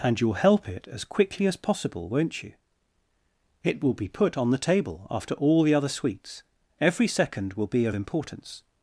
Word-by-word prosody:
"And 120 -2 +2
you'll 115 -2 +2
help 205 - +4
it - - -11
as - - -8
quickly 205 -1 0
as 190 -2 +2
possible, 85 - -4
won't 150 +7 -1
you? - - -16 1.1
It - - -1
will - - +3
be - - -6
put 200 -8 0
on 125 -2 +1
the 130 - +3
table 165 - 0
after - - -4
all 160 +2 +4
the 150 -1 +5
other 145 -1 +2
sweets. 135 - -5 0.4
Every 180 +9 +3
second 105 - -1
will 105 +1 -3
be 120 +3 +1
of 110 -2 -2
importance!" 100 -1 -7
145 Hz, 190 wpm, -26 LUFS, 115-185 Hz, 1.1 s, the